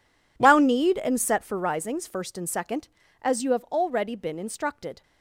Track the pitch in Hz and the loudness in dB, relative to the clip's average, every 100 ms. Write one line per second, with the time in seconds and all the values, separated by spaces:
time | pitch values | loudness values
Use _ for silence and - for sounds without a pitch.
0 | _ _ _ _ 254 294 277 247 339 359 | _ _ _ _ 8 8 6 4 2 0
1 | - 254 - 208 - 196 180 156 202 302 | -2 -2 0 -2 -2 -4 -2 -4 -4 -8
2 | - 185 180 190 170 185 175 269 - _ | -8 -8 -8 -8 -6 -6 -6 -8 -10 _
3 | _ _ 262 247 262 240 - 302 349 240 | _ _ -4 -2 0 -2 -2 -4 -2 -2
4 | 208 233 165 156 214 - 294 - 160 127 | -4 -6 -8 -8 -10 -6 -8 -6 -14 -14
5 | _ _ | _ _